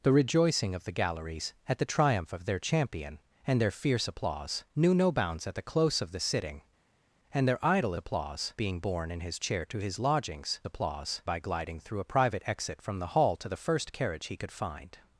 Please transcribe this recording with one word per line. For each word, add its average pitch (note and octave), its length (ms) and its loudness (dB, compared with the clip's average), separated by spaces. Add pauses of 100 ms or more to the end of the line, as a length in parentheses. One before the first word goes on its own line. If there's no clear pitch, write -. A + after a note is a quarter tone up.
The C3+ 80 8
rejoicing C#3+ 600 4
of F2+ 120 -6
the G2+ 60 -6
galleries E2 600 -2 (160)
at C3 80 2
the D3 80 2
triumph B2+ 480 2
of F2 120 -8
their G2 120 0
champion E2+ 640 -2 (260)
and B2+ 160 4
their A2 80 4
fierce B2 380 0
applause - 560 -4 (120)
knew F3 200 6
no F#3 160 6
bounds A#2+ 340 0
at - 120 -4
the - 80 -4
close - 380 2
of E2+ 120 -6
the F#2 80 -6
sitting, D2+ 400 -2 (720)
and C3+ 140 4
their B2+ 180 0
idol D#3+ 300 2
applause D2 580 -4
being F#2+ 240 -2
borne E2+ 320 -2
in E2+ 100 -6
his F2 200 -8
chair F#2 240 -2
to - 140 -6
his G2 200 -4
lodgings A#2+ 680 -2
applause - 580 -6
by E2+ 160 -2
gliding E2 400 -4
through G#2 200 -6
a - 120 -8
private B2+ 340 2
exit - 360 -6
from G2 180 -4
the - 180 -2
hall A#2 180 6
to - 120 -12
the F#2 80 -2
first - 360 -2
carriage G2 360 -4
he F#2+ 100 -6
could - 140 -8
find. - 480 -8 (200)